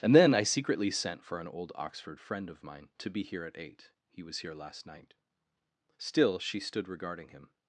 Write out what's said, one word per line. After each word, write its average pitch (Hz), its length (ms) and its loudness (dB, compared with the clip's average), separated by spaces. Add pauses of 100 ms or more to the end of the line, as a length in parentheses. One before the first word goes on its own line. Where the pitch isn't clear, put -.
And 117 120 8
then 160 180 12
I 107 80 4
secretly 104 480 0
sent - 340 -6
for 87 160 -8
an 85 80 -10
old 87 280 -10
Oxford 76 440 -12
friend 98 300 -8
of 80 140 -18
mine 73 340 -16
to - 120 -8
be 98 140 -6
here 87 220 -8
at 80 120 -14
eight - 340 -18 (180)
he - 140 -18
was 82 160 -12
here 82 140 -12
last 76 320 -14
night." 78 280 -20 (880)
Still 104 400 2
she - 200 -6
stood 98 280 -6
regarding 87 400 -10
him 69 220 -20 (180)